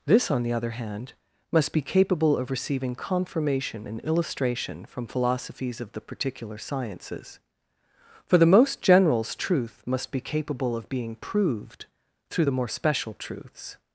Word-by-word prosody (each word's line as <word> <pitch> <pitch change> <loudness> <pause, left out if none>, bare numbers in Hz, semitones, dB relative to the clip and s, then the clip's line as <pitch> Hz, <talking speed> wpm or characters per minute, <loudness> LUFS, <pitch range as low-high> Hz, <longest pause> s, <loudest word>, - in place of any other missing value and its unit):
This, 210 - +5
on 125 -4 +1
the 120 0 -1
other 115 0 -2
hand, 115 +1 -7 0.4
must 155 -3 +3
be 155 - +2
capable 160 -1 +3
of 125 +1 -4
receiving 130 -1 -2
confirmation 150 - -2
and 110 +2 -7
illustration 145 -6 -2
from 120 -2 -8
philosophies 125 0 -2
of 115 -2 -8
the 110 - -7
particular 115 -3 -6
sciences; 115 -6 -7 0.9
for 180 - +6
the 165 - +8
most 220 +11 +7
generals 170 - +6
truth 130 -11 -2
must 130 +1 -2
be 135 - -1
capable 135 -4 -3
of 115 - -8
being 120 -4 -4
proved 155 - -2 0.4
through 165 -3 +1
the 140 - +2
more 125 -2 -1
special 130 -5 -1
truths. - - -10
130 Hz, 150 wpm, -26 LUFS, 120-155 Hz, 0.9 s, the